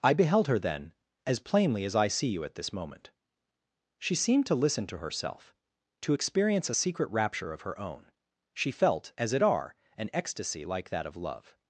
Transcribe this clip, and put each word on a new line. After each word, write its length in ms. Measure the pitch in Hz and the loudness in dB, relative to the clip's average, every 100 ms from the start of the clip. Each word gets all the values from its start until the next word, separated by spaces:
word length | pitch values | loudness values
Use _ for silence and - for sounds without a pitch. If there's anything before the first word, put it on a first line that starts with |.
I 100 | 131 | 4
beheld 340 | 151 165 208 170 | 4 6 4 4
her 100 | 113 | 2
then, 360 | 87 73 78 _ _ _ - | 0 -4 -8 _ _ _ -2
as 120 | 123 | -2
plainly 460 | - 202 185 107 | 2 2 2 0
as 100 | 98 | 2
I 120 | 107 107 | 4 4
see 200 | - 135 | 2 -2
you 160 | 92 | -2
at 120 | 76 | -4
this 180 | - - | -8 -8
moment. 380 | - 80 - - _ _ _ _ _ _ _ _ _ | -8 -8 -12 -20 _ _ _ _ _ _ _ _ _
She 160 | - | -2
seemed 320 | 180 - 269 269 | 0 4 4 4
to 80 | |
listen 320 | 143 143 - 95 | 2 2 0 -6
to 100 | 85 | -6
herself, 560 | 80 - - - - _ _ _ _ _ | -6 -6 -6 -8 -20 _ _ _ _ _
to 120 | - | -2
experience 580 | 143 - 190 208 202 - | 0 0 0 2 2 0
a 40 | |
secret 380 | 117 185 170 151 | -2 -2 -2 -2
rapture 420 | 110 107 - 87 | 0 0 -2 -8
of 100 | 78 | -8
her 160 | 98 - | -8 -8
own; 320 | 98 71 - _ _ _ _ | -8 -10 -16 _ _ _ _
she 160 | - 143 | -6 -6
felt, 420 | - 180 80 - - | 2 4 4 -4 -4
as 160 | 117 | -2
it 80 | 131 | 2
are, 320 | 208 98 67 - _ - | 2 2 -4 -16 _ -10
an 120 | 107 | -6
ecstasy 520 | 170 - - 98 82 | -6 -6 -8 -8 -8
like 260 | 76 92 - | -6 -6 -4
that 160 | 87 78 | -6 -6
of 100 | 85 | -6
love. 400 | 85 57 _ _ | -8 -8 _ _